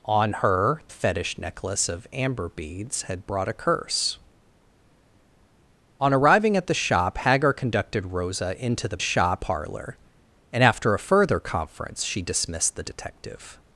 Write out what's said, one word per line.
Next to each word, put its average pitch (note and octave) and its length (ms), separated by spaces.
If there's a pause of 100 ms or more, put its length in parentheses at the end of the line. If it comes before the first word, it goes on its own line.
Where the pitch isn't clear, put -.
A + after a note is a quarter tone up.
On G#2+ 280
her G#2+ 560
fetish F2 480
necklace F#2 500
of F2 240
amber B2+ 380
beads F2 540
had F#2 220
brought G2 220
a A2+ 60
curse. - 640 (1800)
On C#3 140
arriving F#3+ 440
at F3+ 100
the E3 60
shop F#2 460
Hagar C3+ 340
conducted G#2+ 540
Rosa F2+ 560
into A#2+ 240
the G2+ 120
shop F#2 440
parlor; - 560 (560)
and A#2+ 100
after A#2 320
a G2 40
further F#3+ 420
conference - 640
she - 180
dismissed - 540
the E2 80
detective. - 760 (180)